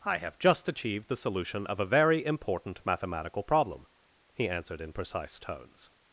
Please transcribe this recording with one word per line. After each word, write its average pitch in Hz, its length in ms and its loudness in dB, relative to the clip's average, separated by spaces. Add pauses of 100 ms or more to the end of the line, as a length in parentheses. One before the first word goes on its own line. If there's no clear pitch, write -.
"I 190 140 0
have 165 220 -6
just - 280 6
achieved 107 440 -4
the 123 80 0
solution 98 500 -2
of 101 140 -2
a 98 60 2
very 156 380 6
important 101 640 -2
mathematical 87 560 -2
problem," 95 460 0 (440)
he 110 160 -2
answered 85 320 -4
in 80 120 -8
precise - 480 -6
tones. - 500 -12 (220)